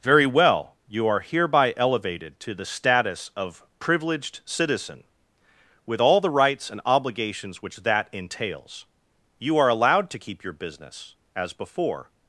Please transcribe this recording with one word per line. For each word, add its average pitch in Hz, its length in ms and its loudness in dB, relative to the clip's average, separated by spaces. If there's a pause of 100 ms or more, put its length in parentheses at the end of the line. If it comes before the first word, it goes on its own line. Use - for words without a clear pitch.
"Very 143 240 6
well. 127 520 2 (100)
You 110 200 -2
are 104 120 2
hereby 151 580 0
elevated 95 640 -2
to 110 140 -10
the 95 100 -10
status 117 720 0
of 92 280 -8 (160)
Privileged 160 680 -4
Citizen, 139 580 -4 (800)
with 117 160 -4
all 156 180 6
the 185 100 0
rights 139 400 2
and 107 160 -12
obligations 117 760 -2
which 95 160 -10
that 107 340 0
entails. 92 760 -10 (500)
You 151 200 -2
are 139 120 6
allowed 131 400 2
to 113 100 -12
keep - 260 -12
your 90 100 -8
business, 78 600 -14 (200)
as 90 180 -6
before. 95 580 -6 (160)